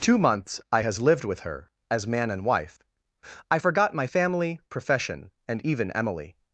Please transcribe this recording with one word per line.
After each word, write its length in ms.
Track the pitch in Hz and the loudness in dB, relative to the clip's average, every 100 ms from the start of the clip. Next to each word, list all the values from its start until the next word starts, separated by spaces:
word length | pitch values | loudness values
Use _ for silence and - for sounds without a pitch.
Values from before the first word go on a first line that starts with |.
Two 160 | - 240 | 4 4
months 420 | 151 104 - - _ | 4 2 -4 -14 _
I 100 | 113 | 0
has 220 | 110 104 | 2 2
lived 240 | 131 160 117 | 4 4 0
with 140 | 92 | -6
her, 300 | 85 71 80 _ _ | -6 -10 -14 _ _
as 180 | 117 101 | -4 -2
man 220 | 120 117 | -2 -2
and 120 | 98 104 | -2 0
wife; 340 | 98 80 _ _ _ _ _ - - _ | -2 -2 _ _ _ _ _ -20 -20 _
I 60 | 160 | 0
forgot 400 | 180 165 208 156 | 2 2 0 0
my 100 | |
family, 560 | 131 180 180 180 170 165 _ | -2 0 0 0 -4 -6 _
profession, 640 | 131 - 131 - 76 92 _ - | -10 0 0 0 -10 -14 _ -8
and 180 | 113 | -4
even 280 | 156 135 95 | -2 -2 -2
Emily. 420 | - 113 85 78 _ _ | -2 -4 -6 -10 _ _